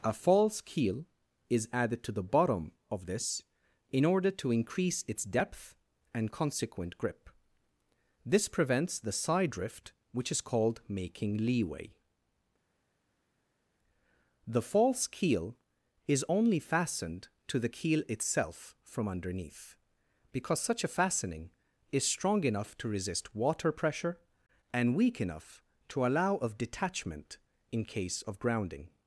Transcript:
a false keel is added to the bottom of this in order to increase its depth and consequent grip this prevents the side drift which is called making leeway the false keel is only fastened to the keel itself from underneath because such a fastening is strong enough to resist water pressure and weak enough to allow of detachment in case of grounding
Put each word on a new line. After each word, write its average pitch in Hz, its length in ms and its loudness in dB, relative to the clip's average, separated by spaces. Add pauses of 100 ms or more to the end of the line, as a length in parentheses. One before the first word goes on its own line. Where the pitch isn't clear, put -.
a - 100 0
false 208 480 4
keel 120 440 0 (420)
is 113 240 2
added 120 320 0
to - 80 -6
the 101 120 -4
bottom 110 480 2 (180)
of 92 160 -4
this - 380 -4 (480)
in 131 120 4
order 185 280 4
to 139 200 -2
increase 139 560 0
its - 160 -6
depth - 520 -2 (360)
and 110 220 -2
consequent 110 640 -4
grip - 320 -4 (960)
this 180 220 2
prevents 139 540 0
the 110 100 -4
side 175 400 0
drift - 400 -6 (220)
which 120 180 -2
is - 100 0
called 113 460 2
making 101 500 -2
leeway 107 540 0 (2500)
the 113 160 2
false 247 420 4
keel 110 500 0 (520)
is 139 200 2
only 208 300 4
fastened 104 680 -2 (220)
to 135 100 0
the 117 100 0
keel 156 400 0
itself - 680 -4 (100)
from 107 240 -4
underneath 90 680 -6 (560)
because 147 300 -2
such - 240 -2
a - 80 -6
fastening 90 560 -2 (420)
is 135 160 2
strong 196 380 2
enough 104 320 -2
to - 100 -6
resist 98 480 -4
water 151 380 2
pressure 165 460 -2 (520)
and 123 240 2
weak 233 240 4
enough 82 440 -6 (240)
to 127 180 0
allow 175 300 2
of 110 220 -4
detachment 113 800 -6 (340)
in 117 120 -2
case - 380 -6
of 104 160 -8
grounding 92 520 -2 (160)